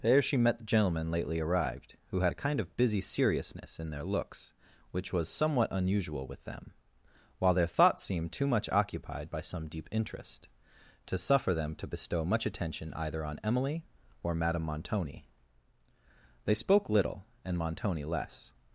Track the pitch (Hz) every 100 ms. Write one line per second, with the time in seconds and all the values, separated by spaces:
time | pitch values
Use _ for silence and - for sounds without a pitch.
0 | 113 135 - 131 120 - 107 110 101 82
1 | 82 85 - 82 80 90 71 60 - -
2 | _ 92 90 - 139 143 90 - 120 104
3 | - - 123 76 - - - - 80 73
4 | 82 101 - - - _ - _ _ 92
5 | - 90 78 - 156 139 113 92 92 101
6 | 85 71 67 67 - - - _ _ _
7 | _ - _ _ 92 90 85 - 175 -
8 | - 87 85 - 143 117 - 101 101 78
9 | - 73 76 80 - 85 78 80 - -
10 | 107 - - - - _ _ - - _
11 | - 92 - 139 - 82 78 78 73 -
12 | - 85 82 113 - - 82 - 80 -
13 | 78 80 76 76 107 123 135 160 - _
14 | - - 87 82 85 82 80 76 - 107
15 | 76 - - _ _ _ _ _ _ _
16 | _ - _ _ - 107 - 101 - 104
17 | - - - _ 92 87 82 80 107 82
18 | 73 82 57 - - _ _